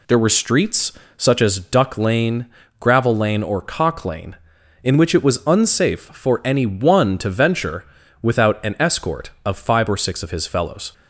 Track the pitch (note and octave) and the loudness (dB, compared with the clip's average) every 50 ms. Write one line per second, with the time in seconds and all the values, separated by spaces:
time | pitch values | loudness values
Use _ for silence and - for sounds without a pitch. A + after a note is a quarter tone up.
0 | _ - B2 A#2 A2+ A2 - - - - A#2 C#3+ G3 - - - - - - - | _ 2 2 2 4 2 0 0 0 0 0 0 2 0 -4 -6 -6 -6 -10 -14
1 | - _ _ - - C3 B2 - A#2+ G#2 F#2 F#2+ F2+ _ - B2+ C3+ - - - | -20 _ _ 0 2 2 4 4 2 0 0 -2 -8 _ 0 0 0 0 -2 -2
2 | A2 A2 A2+ A#2 A#2 A2+ A#2 A#2 B2 - _ - _ _ _ _ - A#2 B2 C3 | 0 0 0 0 0 -2 -2 -4 -8 -10 _ -20 _ _ _ _ 0 2 2 4
3 | B2+ B2 A2+ G#2+ A2 G#2+ G#2+ G#2 G#2 D#2+ G2+ F#2 - - - - D#3+ E3 D#3+ - | 4 2 2 2 0 0 0 -2 -2 -2 -4 -4 -6 -8 -4 -2 -2 -2 -2 -4
4 | - F#2+ D#2+ D#2+ E2 F2 - - _ _ _ _ _ _ _ _ - B2 C3+ D3 | -8 -8 -8 -8 -14 -16 -18 -20 _ _ _ _ _ _ _ _ 0 2 4 4
5 | E3 E3 - E3+ - C#3 A#2 - - D3+ E3+ G#3 A3+ G#3+ - - F#3 A#2+ E2+ - | 4 4 4 2 4 2 0 0 0 2 2 2 2 0 0 0 0 0 -2 -4
6 | - - - - - C3 A#2+ - - B2+ C3+ C#3 B2+ G#2+ F#2+ F#2+ B2 D#3 F#3+ G3 | -10 -20 -20 -6 -2 -2 -2 0 0 -2 0 0 0 -2 -2 0 2 4 4 4
7 | C#3 G2 F#2+ F2 - G#2+ F#2 G2+ C#3 E3+ F3+ - - E2 D#2 F2 - - _ _ | 4 2 0 -2 -4 -6 0 0 0 0 0 -2 -4 -8 -8 -10 -14 -16 _ _
8 | _ _ _ _ - A2+ A#2 - A2+ G#2+ G#2 - - G#2+ - - D3+ E3+ - - | _ _ _ _ -2 0 2 4 2 2 2 0 -4 -8 -2 -2 -2 -2 -2 -4
9 | - - D2 A#1+ - - - _ _ G2+ G2 - - - A2+ A2+ A2 G#2+ G2+ F#2 | -6 -8 -8 -8 -12 -18 -20 _ _ -6 -6 -4 -2 0 0 0 2 0 -2 -4
10 | - - F2 - - F2+ - E2 - - - F2+ E2+ D#2 - G2 - - _ _ | -4 -6 -6 -8 -8 -8 -6 -8 -8 -4 -4 -4 -4 -4 -8 -14 -16 -16 _ _
11 | _ | _